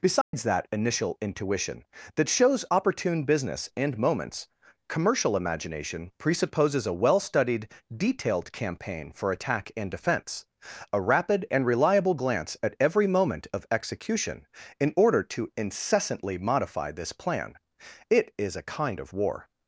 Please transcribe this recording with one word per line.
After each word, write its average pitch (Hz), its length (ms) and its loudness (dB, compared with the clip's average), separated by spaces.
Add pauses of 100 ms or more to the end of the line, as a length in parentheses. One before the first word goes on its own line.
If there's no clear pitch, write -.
Besides 180 400 2
that 95 300 2
initial 110 500 0
intuition 95 640 -4 (300)
that 151 120 2
shows 262 440 4
opportune 175 540 2
business 131 500 0
and 131 240 -2
moments, 110 480 -2 (400)
commercial 165 480 2
imagination 82 840 -4
presupposes 147 680 0
a 92 60 0
well 123 260 4
studied, 120 480 0 (300)
detailed 117 560 -2
campaign 87 580 -6
for 95 220 -2
attack 107 420 -4
and 101 160 -4
defense, - 560 -4 (460)
a 104 80 2
rapid 175 500 2
and 131 160 2
reliable 170 480 4
glance 123 480 -2
at 135 160 -2
every 190 300 4
moment 175 440 0
of 101 200 -4
execution - 760 -4 (320)
in 147 160 2
order 185 260 6
to - 360 -6
incessantly 101 840 -2
modify 92 540 -2
this 82 180 -8
plan 110 440 -6 (540)
it - 280 2
is 98 180 -4
a 82 80 -8
kind 131 380 -6
of 71 120 -12
war. 98 360 -4 (200)